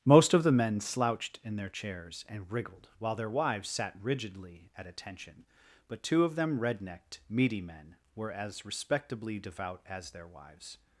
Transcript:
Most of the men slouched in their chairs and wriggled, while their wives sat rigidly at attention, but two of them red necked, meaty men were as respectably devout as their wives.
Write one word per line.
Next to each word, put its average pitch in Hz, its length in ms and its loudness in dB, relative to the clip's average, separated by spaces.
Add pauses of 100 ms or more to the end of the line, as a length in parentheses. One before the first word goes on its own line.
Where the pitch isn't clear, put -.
Most 151 300 10
of 175 80 6
the 160 100 6
men 113 280 4
slouched 117 640 -4
in 107 140 -6
their 98 120 -6
chairs 90 580 -10
and 98 240 -12
wriggled, - 460 -6
while 110 180 -2
their 110 140 -4
wives 120 400 -2
sat 101 320 -4
rigidly 95 760 -6
at 92 120 -14
attention, - 580 -16 (420)
but 110 140 -12
two 165 220 4
of 165 120 0
them 160 240 0
red 113 220 0
necked, 90 380 -14 (100)
meaty 110 320 2
men 80 360 -16 (180)
were 110 160 -6
as 101 340 -10
respectably 110 720 -4
devout 92 500 -8
as 92 220 -10
their 85 160 -16
wives. 76 540 -20 (220)